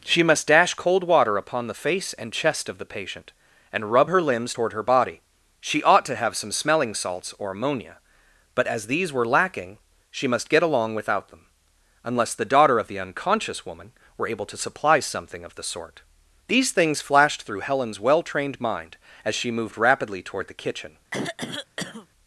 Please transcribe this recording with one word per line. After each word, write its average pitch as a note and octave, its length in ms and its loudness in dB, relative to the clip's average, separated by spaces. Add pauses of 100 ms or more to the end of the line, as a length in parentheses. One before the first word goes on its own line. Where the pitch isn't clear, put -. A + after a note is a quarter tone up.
She - 200 2
must D#3+ 240 4
dash E3+ 260 6
cold F#3 300 2
water C3+ 340 4
upon A#2+ 300 -4
the G#2 60 -8
face F3 400 -4
and A2+ 200 -10
chest - 360 -2
of F#2+ 80 -12
the G2 80 -12
patient - 480 -12 (380)
and G#2+ 200 -4
rub C#3 180 6
her F3+ 140 2
limbs A#2+ 340 -2
toward A2 200 -2
her G#2+ 100 -6
body. A2+ 400 2 (380)
She D3+ 220 -2
ought F3 240 6
to C3 100 -4
have G#2+ 200 -2
some G#2+ 160 -8
smelling D3+ 420 0
salts F2+ 440 -8
or G2+ 140 -6
ammonia, G2+ 460 -6 (560)
but B2 140 0
as A2+ 180 -6
these D#3 260 -2
were B2 140 0
lacking A2+ 520 0 (320)
she - 180 -4
must A#2+ 220 -2
get D#3 120 6
along A#2+ 320 0
without G#2 340 -2
them, E2+ 180 -20 (580)
unless A#2 300 0
the A2+ 120 -4
daughter C3+ 320 4
of G2+ 100 -2
the G2 120 -8
unconscious F3 680 -4
woman F2 260 -14 (240)
were G2+ 120 -4
able G#2 180 -6
to - 100 -14
supply D3 440 2
something F2 440 -8
of E2+ 120 -18
the F2 60 -14
sort. - 400 -12 (460)
These B3+ 240 2
things D#3+ 300 2
flashed C#3+ 400 4
through G#2 180 -8
Helen's A#2 400 -4
well C#3+ 220 4
trained C#3 380 -6
mind F2+ 380 -6 (260)
as A2 100 -2
she - 160 -4
moved A2+ 280 -4
rapidly A2 440 2
toward - 260 -8
the - 60 -18
kitchen. - 440 -10 (1300)